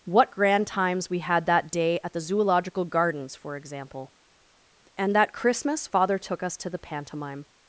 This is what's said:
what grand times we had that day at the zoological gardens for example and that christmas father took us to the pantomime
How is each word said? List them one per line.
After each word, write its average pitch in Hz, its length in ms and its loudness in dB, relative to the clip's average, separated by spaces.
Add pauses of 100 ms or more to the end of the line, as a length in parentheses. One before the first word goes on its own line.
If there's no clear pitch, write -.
what 202 260 4
grand 202 340 2
times 185 440 -2
we 180 100 -2
had 170 260 0
that 170 240 2
day 170 340 2
at 175 120 -8
the 175 60 -4
zoological 180 680 2
gardens 160 500 0
for 143 220 -10
example 139 560 -12 (840)
and 196 180 0
that 208 200 4
christmas 285 580 -2
father 190 320 2
took 190 260 -6
us 180 140 -6
to - 100 -10
the 175 100 -6
pantomime 143 680 -10 (220)